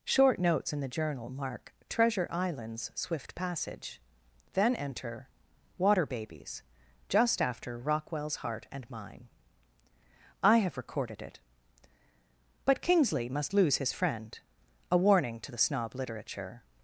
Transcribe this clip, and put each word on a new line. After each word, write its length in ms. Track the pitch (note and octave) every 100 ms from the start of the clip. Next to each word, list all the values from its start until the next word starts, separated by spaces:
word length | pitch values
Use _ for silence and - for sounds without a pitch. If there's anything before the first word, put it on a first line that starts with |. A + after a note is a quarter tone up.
Short 360 | - - C4+ -
notes 360 | F3 D#3 -
in 60 | D3
the 80 | C3+
journal 420 | D#3+ D#3 C3+ A#2
mark 440 | C3 C3+ A#2+ - _ _
"Treasure 380 | - A#3 G#3+ -
Island's" 600 | F3 F#3 C3+ A2+ A2+ - -
swift 400 | - D#3 - -
passage. 680 | F3+ E3+ - - - - _ _ _ _ _
Then 220 | - A3 B3+
enter 520 | C#3 B2 A#2+ A#2 B2+ _ _ _ _ -
"Water 280 | F#3+ G3+ C#3
Babies!" 580 | A#2+ A2 D#2 - - _ _ _ _ _
"Just 320 | G3+ A#3 -
after 360 | C3+ A#2 - A#2+
Rockwell's 600 | C3 D3+ - D#3 D3+ -
heart 280 | B2 A2 -
and 180 | C#3 A#2+
mine," 380 | A#2 G2 - - _ _ _ _ _ _ _ _ _ - _
I 180 | G3 A3+
have 180 | G3 -
recorded 440 | - D3 A#2 G#2+
it. 180 | - - _ _ _ _ _ _ _ _ _ _ _ _ -
But 160 | C4
Kingsley 480 | - F4+ B3 C3+ A#2+
must 240 | C#3+ D3
lose 240 | G3+ E3+ -
his 140 | C3+
friend, 460 | - E3+ A2 A2 - _ _ _ _ _
a 60 | F3+
warning 420 | F#3+ F#3+ B2+ A2+
to 100 | -
the 60 | A#2
snob 380 | - C3+ A2+ B2+
literature. 680 | C3 A2 - - F#2+ A#2 _ _